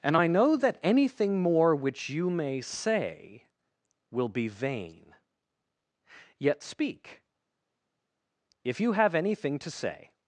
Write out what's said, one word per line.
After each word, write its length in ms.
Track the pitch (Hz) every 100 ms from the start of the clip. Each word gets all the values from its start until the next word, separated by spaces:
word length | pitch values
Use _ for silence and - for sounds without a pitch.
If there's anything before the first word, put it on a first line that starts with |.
And 140 | 143
I 120 | 165 170
know 280 | 180 269
that 240 | 311 247 -
anything 600 | 170 254 269 - 202 196
more 320 | 175 165 165
which 340 | 147 135 135 -
you 200 | 147 180
may 320 | 175 143 135
say 840 | 120 - 214 220 101 78 - 104 _ _ _ _ _ _ _
will 180 | 120 120
be 180 | 104 113
vain. 680 | 101 135 127 85 82 - _ _ _ _ _ _ _ _ _ _ - - _
Yet 260 | 139 147
speak, 600 | - - 294 120 - - _ _ _ _ _ _ _ _ _ _ _ _ _ _
if 160 | 123 123
you 140 | 233
have 240 | 202 214
anything 440 | 165 190 214 143 143
to 120 | 165
say. 400 | - 92 76 - _